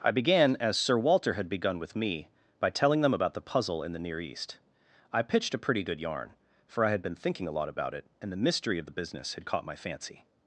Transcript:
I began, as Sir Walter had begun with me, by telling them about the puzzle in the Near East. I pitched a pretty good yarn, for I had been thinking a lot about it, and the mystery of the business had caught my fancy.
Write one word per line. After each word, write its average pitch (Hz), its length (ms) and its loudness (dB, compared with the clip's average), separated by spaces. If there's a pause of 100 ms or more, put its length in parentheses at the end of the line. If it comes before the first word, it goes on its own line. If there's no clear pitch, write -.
I 117 60 4
began, 131 460 4
as 110 240 0
Sir 127 180 4
Walter 123 360 4
had 95 140 -2
begun 92 300 0
with 82 180 -8
me, 98 340 -2 (300)
by 95 120 2
telling 151 300 4
them 139 120 4
about 90 220 0
the - 60 -6
puzzle 90 420 0
in 82 80 -6
the 82 80 -6
Near 85 200 -6
East. - 380 -10 (560)
I 113 80 2
pitched - 320 0
a 123 60 -4
pretty 110 240 0
good 82 180 -4
yarn, 76 300 -6 (340)
for - 180 0
I 110 60 4
had 104 140 0
been 90 100 -4
thinking 170 340 -4
a 78 40 -4
lot 76 180 -2
about 69 240 -4
it, 71 120 -10 (140)
and 104 120 -6
the 92 60 -6
mystery 110 420 0
of 78 80 -8
the 76 60 -14
business - 440 -8
had - 120 -12
caught - 200 -4
my 76 100 -10
fancy. - 520 -12 (180)